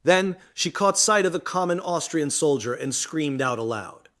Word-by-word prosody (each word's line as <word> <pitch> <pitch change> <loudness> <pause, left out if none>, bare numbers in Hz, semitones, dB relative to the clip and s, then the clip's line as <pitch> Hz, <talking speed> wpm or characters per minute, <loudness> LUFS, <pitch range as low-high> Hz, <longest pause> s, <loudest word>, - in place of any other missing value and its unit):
Then, 185 +2 +4 0.2
she 175 - -1
caught 195 +1 +2
sight 205 0 +6
of 185 - 0
the 180 - -2
common 180 0 -2
Austrian 165 -4 -2
soldier 135 -6 +1
and 135 +2 -6
screamed 140 0 -2
out 125 -3 -1
aloud. 115 -4 -7
165 Hz, 185 wpm, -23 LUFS, 135-185 Hz, 0.2 s, sight